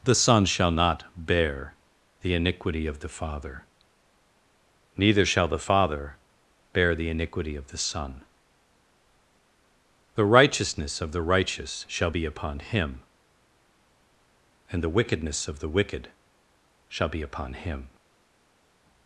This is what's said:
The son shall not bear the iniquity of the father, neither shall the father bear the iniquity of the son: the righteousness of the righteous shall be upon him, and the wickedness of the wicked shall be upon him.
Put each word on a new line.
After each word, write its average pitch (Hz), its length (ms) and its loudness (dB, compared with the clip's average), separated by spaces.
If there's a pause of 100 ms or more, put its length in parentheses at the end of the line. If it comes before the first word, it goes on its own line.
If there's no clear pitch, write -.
The 127 120 4
son 107 320 6
shall 90 240 2
not 82 340 2 (100)
bear 80 640 -2 (460)
the 90 100 -2
iniquity 85 540 0
of 76 140 -6
the - 80 -12
father, 73 580 -10 (1300)
neither 98 300 6
shall 90 200 2
the 78 120 -2
father 76 580 0 (560)
bear 87 220 2
the 82 160 -2
iniquity 80 440 -4
of 71 140 -12
the 87 80 -14
son: 67 480 -8 (1900)
the 110 100 2
righteousness 107 760 4
of 78 100 -6
the 87 80 -2
righteous 92 680 0
shall - 240 -2
be 82 160 -2
upon 73 360 -6
him, 73 420 -4 (1700)
and 87 140 -2
the 80 60 -2
wickedness 82 580 -2
of 73 100 -10
the 82 100 -8
wicked 78 420 -2 (760)
shall - 200 -2
be 80 140 -6
upon 69 320 -10
him. 69 360 -10 (1160)